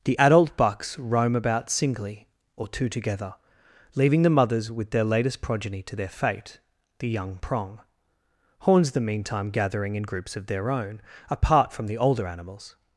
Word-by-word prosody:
The 130 0 0
adult 160 +4 +7
bucks 105 0 0
roam 120 -2 +1
about 115 0 -1
singly 110 -5 -2 0.3
or 110 - -8
two 125 +4 -3
together, 105 -4 -5 0.6
leaving 140 +4 +5
the 170 - +6
mothers 115 -7 +3
with 110 -2 -7
their 115 -2 +2
latest 110 +2 0
progeny 100 -4 -5
to - - -12
their 100 -2 -5
fate, 90 - -4 0.4
the 120 - -4
young 95 -5 -5
Prong 105 0 -6 0.8
horns 180 -7 +5
the 140 - 0
meantime 105 -2 -4
gathering 100 0 -2
in 105 - -4
groups 95 -3 -8
of 105 -2 -10
their 100 +6 -3
own 110 -6 -4 0.3
apart - - +4
from 110 - -8
the 105 +2 -5
older 125 -4 +2
animals. 90 +3 -13
110 Hz, 165 wpm, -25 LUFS, 100-125 Hz, 0.8 s, adult